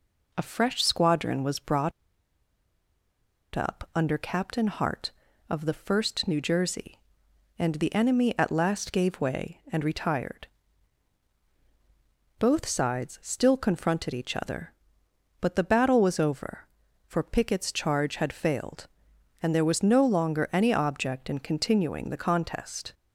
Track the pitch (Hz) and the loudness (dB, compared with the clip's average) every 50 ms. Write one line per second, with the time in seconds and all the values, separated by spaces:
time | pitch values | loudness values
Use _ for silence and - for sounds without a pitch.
0 | _ _ _ _ _ _ _ - 226 - - - 226 254 - - - - - - | _ _ _ _ _ _ _ -8 -8 -6 0 0 0 0 0 -2 -2 -2 2 2
1 | 170 165 170 156 - - 123 135 135 139 139 - _ - 151 143 143 165 - _ | 4 4 4 2 0 -4 -2 -2 -2 -2 -4 -6 _ -2 0 0 0 -2 -6 _
2 | _ _ _ _ _ _ _ _ _ _ _ _ _ _ _ _ _ _ _ _ | _ _ _ _ _ _ _ _ _ _ _ _ _ _ _ _ _ _ _ _
3 | _ _ _ _ _ _ _ _ _ _ - - - - - _ - _ _ 165 | _ _ _ _ _ _ _ _ _ _ -6 -4 -4 -4 -6 _ -18 _ _ -2
4 | 165 151 151 151 - - - 180 190 - - 240 226 208 - - 143 - - - | 0 0 -2 -4 -4 -4 -4 -4 -4 -4 -2 -2 -2 -2 0 -2 -4 -4 -4 -6
5 | - - _ _ _ _ _ _ _ _ - 151 156 156 156 - - - 196 208 | -10 -14 _ _ _ _ _ _ _ _ -6 -2 -2 -4 -4 -4 -2 0 0 0
6 | 220 - - - - - 160 147 139 - 165 175 180 170 - - - - - _ | 0 -2 -4 -2 -2 0 0 0 0 0 2 2 0 -2 -4 -8 -10 -12 -20 _
7 | _ _ _ _ _ _ _ _ _ _ _ - 175 170 156 156 165 - - 202 | _ _ _ _ _ _ _ _ _ _ _ -2 -2 0 0 0 -2 0 2 2
8 | 226 254 254 247 247 233 - - 160 - - 160 170 190 208 - - - - 190 | 2 4 4 4 2 2 2 2 0 2 2 2 2 2 0 -2 -6 -2 0 0
9 | 180 185 180 - 151 131 135 - - - 170 _ _ 285 - 160 147 156 156 - | 0 0 0 0 -2 -2 -2 -4 -6 -8 -12 _ _ -4 -4 -2 -2 -2 -4 -2
10 | - 170 151 123 - - - _ - _ _ _ _ _ _ _ _ _ _ _ | -2 -2 -2 -2 -4 -6 -12 _ -18 _ _ _ _ _ _ _ _ _ _ _
11 | _ _ _ _ _ _ _ _ _ _ _ _ _ _ _ _ _ _ _ _ | _ _ _ _ _ _ _ _ _ _ _ _ _ _ _ _ _ _ _ _
12 | _ _ _ _ _ _ _ _ 214 240 285 330 - - - - 139 123 123 127 | _ _ _ _ _ _ _ _ 2 4 4 2 0 -4 -2 0 0 0 0 -4
13 | 135 - - - - - - - - 254 269 262 - 214 175 - - 170 165 165 | -6 -8 -12 -18 -10 -10 0 4 6 6 6 4 2 0 0 2 0 0 0 0
14 | - 160 - 123 - - - - - - - - 165 - _ _ _ _ _ _ | -2 -6 -6 -6 -8 -6 -6 -6 -6 -6 -6 -8 -8 -12 _ _ _ _ _ _
15 | _ _ _ _ _ _ _ _ - 180 - 196 180 - 220 226 254 262 254 240 | _ _ _ _ _ _ _ _ -4 0 0 0 2 4 4 4 4 6 6 6
16 | 202 185 175 - 156 151 139 - - - - - - _ _ _ _ _ _ _ | 6 4 4 2 0 0 0 -4 -8 -12 -12 -14 -20 _ _ _ _ _ _ _
17 | _ _ - 170 156 _ - 240 226 - - 180 - - - - - 160 147 143 | _ _ -4 -4 -2 _ 0 0 2 2 -2 -4 -4 -6 -6 -4 -2 0 2 2
18 | 147 143 - - 165 139 - - - 165 143 113 - - - - - _ _ _ | 0 -2 0 -2 -4 -4 -4 -2 0 0 0 0 -4 -8 -14 -16 -20 _ _ _
19 | _ _ _ _ _ _ _ _ - 165 156 160 160 160 165 - - 202 233 262 | _ _ _ _ _ _ _ _ -2 0 2 2 2 2 2 2 4 4 6 6
20 | 277 262 208 170 165 160 156 156 151 - - 180 214 240 233 - 147 147 139 - | 6 4 4 2 2 0 0 0 0 0 2 2 2 2 2 2 0 -2 -2 -2
21 | - 135 131 131 - - 147 139 - - 160 151 - - 220 208 175 139 82 73 | -4 -4 -4 -4 -6 -6 -6 -6 -2 -4 -2 -2 2 2 2 2 2 0 -2 -6
22 | 58 - - - - 185 175 170 165 - - - - - - - - - - _ | -6 -6 -8 -4 -2 0 0 0 -2 -4 -8 -10 -10 -12 -14 -12 -12 -14 -18 _
23 | _ _ | _ _